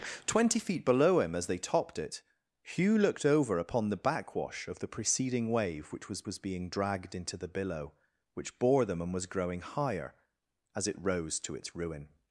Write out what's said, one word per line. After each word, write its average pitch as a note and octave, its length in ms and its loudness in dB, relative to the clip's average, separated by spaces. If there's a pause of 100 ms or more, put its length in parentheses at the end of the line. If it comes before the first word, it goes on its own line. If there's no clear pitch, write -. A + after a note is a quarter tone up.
(240)
Twenty A3+ 320 4
feet F3 260 -2
below D3 360 8
him E2+ 160 2
as F2 100 0
they F2+ 140 0
topped - 400 0
it, - 240 -8 (400)
Hugh G3+ 340 2
looked G3 260 2
over C#3+ 360 4
upon G#2+ 300 0
the G2 140 -2
backwash G2 640 -2
of F2+ 120 -8
the - 80 -4
preceding A#2+ 640 0
wave F2+ 420 0
which - 160 -10
was G2 160 -6
was G2+ 140 -8
being F2+ 320 -6
dragged G2 420 -2
into F#2 240 -8
the F2+ 100 -8
billow E2 460 -4 (400)
which - 240 -10
bore B2+ 260 4
them F#2 160 -2
and F2 140 -4
was F#2 140 -4
growing F2+ 340 -2
higher G2 540 -4 (600)
as G2 120 -2
it - 120 -4
rose F2 420 -2
to - 140 -8
its - 200 -12
ruin. D#2+ 340 -6 (220)